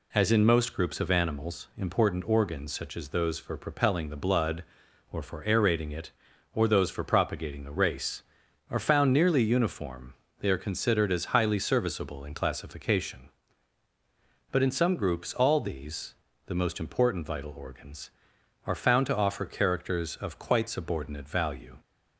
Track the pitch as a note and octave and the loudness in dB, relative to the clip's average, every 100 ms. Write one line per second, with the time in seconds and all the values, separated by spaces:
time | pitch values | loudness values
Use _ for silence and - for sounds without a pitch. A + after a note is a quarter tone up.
0 | _ G#2+ F#2+ A2 A2 A#2+ A#2 - A2 - | _ 2 4 6 8 6 4 0 0 0
1 | F2 F2+ E2+ D2 D#2 E2 - - F#2+ G#2 | 2 2 2 -2 -6 -8 -14 -6 -4 2
2 | G#2+ F2+ - A2 G2 D2 C#2+ - E2 F2 | 2 2 0 2 2 -4 -6 -8 -8 -8
3 | D2+ F2 E2+ D#2+ - D#2+ - - A2+ F2 | -4 0 0 -2 -8 -10 -8 0 0 0
4 | D#2 D2 F#2 F#2 D#2+ E2 - _ _ _ | -4 -4 0 2 0 -4 -10 _ _ _
5 | _ E2 D#2 D#2 G2+ A2+ G2+ D#2+ D2+ D2+ | _ -10 -8 -8 0 2 2 0 -4 -6
6 | - _ _ _ _ A2 A2+ G#2 F#2 - | -10 _ _ _ _ 0 4 4 4 -2
7 | D#2+ G#2 F2 E2 D#2 C#2+ C#2 D2+ F#2 - | 2 2 2 -4 -6 -6 -6 0 0 0
8 | - - _ _ _ _ _ A#2+ - D3 | -8 -10 _ _ _ _ _ -2 2 4
9 | C#3 C3 F3 D3+ A2 B2 A2 - C#2 B1+ | 4 4 4 4 4 4 2 -2 -8 -8
10 | B1+ - _ _ G2+ F#2 - F2+ - G#2+ | -14 -18 _ _ 0 0 0 -2 2 2
11 | G#2 F2+ - B2 A2 G#2 - B2+ F2+ - | 2 0 2 2 4 0 2 0 0 -4
12 | C#2 C#2 C#2+ D2+ E2 D2+ D2+ D#2+ - G2+ | -8 -8 -8 -2 -2 -2 -10 -8 0 0
13 | - - - _ _ _ _ _ _ _ | -2 -12 -20 _ _ _ _ _ _ _
14 | _ _ _ _ _ C3+ C3 - F3 F3+ | _ _ _ _ _ 0 0 2 2 2
15 | G2 E2+ - - C3 D#3 G#2+ C2+ D2 D#2+ | 2 0 -4 0 2 2 -2 -8 -10 -10
16 | - _ _ _ - F2+ F2 - D#2 - | -12 _ _ _ -4 0 0 -2 -6 2
17 | B2 F#2 D#2 D2+ D2 D2 C2+ B1+ C#2 D2 | 2 0 -4 -6 -6 -10 -12 -14 -16 -14
18 | - _ _ _ _ _ - F#2 C3 B2 | -16 _ _ _ _ _ -6 0 4 4
19 | C3+ G#2 G2+ - F#2+ - G2 F2+ - F2 | 2 0 0 0 -10 0 2 2 -2 -2
20 | E2 - F#2+ - - A#2+ G#2 - E2 E2 | -2 -6 -8 -8 0 0 0 -6 -4 -4
21 | D2 D2 C#2 F2+ D#2+ C#2 C2+ - _ _ | -4 -8 -4 -2 -2 -4 -14 -20 _ _
22 | _ | _